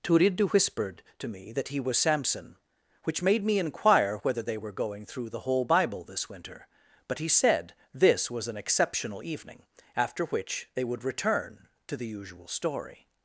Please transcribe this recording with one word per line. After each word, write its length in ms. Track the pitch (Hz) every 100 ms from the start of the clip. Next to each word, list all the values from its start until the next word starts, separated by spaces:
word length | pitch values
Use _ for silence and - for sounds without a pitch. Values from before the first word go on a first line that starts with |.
Turiddu 440 | - 165 196 185 196
whispered 560 | 196 - - 101 92 _ _
to 80 | 127
me 240 | 95 95
that 180 | 120 -
he 120 | 143
was 180 | 127 117
Samson, 580 | 160 151 127 104 104 - _ _ _ _
which 180 | - 160
made 220 | 180 220
me 140 | 202 202
inquire 600 | 165 - 214 180 101 104
whether 260 | 135 120
they 160 | 110 110
were 140 | 104
going 340 | 95 113 104 104
through 240 | - 117
the 100 | 110
whole 240 | 131 131
Bible 400 | 120 175 156 98
this 240 | 85 98 -
winter, 400 | 95 - - - _ _ _ -
but 100 | 127
he 120 | 156
said 440 | - 254 120 87 _ _
this 360 | 131 175 107 -
was 180 | 120 107
an 100 | 107
exceptional 680 | - - - - 113 101
evening, 420 | 165 156 85 80 _ _ _ -
after 300 | 120 - 123
which 420 | 110 - - -
they 100 | -
would 200 | 123 123
return 640 | 123 - 214 175 85 - - _ -
to 80 | 131
the 120 | 117
usual 400 | 107 95 90 85
story. 580 | - 170 135 65 - _ _